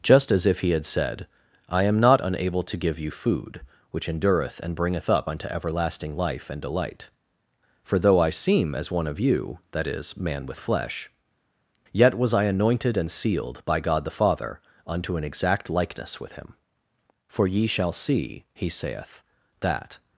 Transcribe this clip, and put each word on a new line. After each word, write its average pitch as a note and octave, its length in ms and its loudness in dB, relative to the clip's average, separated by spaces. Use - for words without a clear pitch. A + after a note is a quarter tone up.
Just - 280 6
as F#2 140 2
if F#2+ 160 4
He F2 100 2
had D#2 140 0
said, C2+ 420 -4
I F#2 140 2
am G#2+ 160 2
not B2 220 6
unable F2+ 420 -2
to - 140 -6
give E2 220 -2
you D2+ 120 -4
food - 500 -4
which - 160 -6
endureth D#2+ 540 0
and E2+ 140 -6
bringeth F2 340 -2
up F#2+ 200 2
unto - 200 -6
everlasting E2 680 -4
life D#2 360 -4
and D2 100 -8
delight. D#2 480 -6
For F#2+ 160 2
though F#2+ 200 8
I E2 100 4
seem F#2 460 0
as C#2+ 160 -6
one E2+ 160 0
of D2 120 -4
you, D#2+ 420 0
that D#2+ 160 -2
is D#2 300 -6
Man D2+ 280 -4
with - 140 -10
flesh, - 520 -4
yet A#2 240 6
was A#2+ 160 2
I G2+ 100 4
anointed A2 540 2
and E2 140 0
sealed B1+ 540 -2
by D#2+ 160 0
God D#2 240 0
the D#2 60 -4
Father A1+ 500 0
unto F2 300 -4
an D2+ 80 -2
exact F2+ 440 -2
Likeness E2+ 520 -4
with - 120 -14
Him. - 200 -16
For G2+ 200 2
ye G#2 200 0
shall F2+ 260 0
see F2+ 600 -2
(He F2 160 -6
saith) - 540 -8
that - 380 -4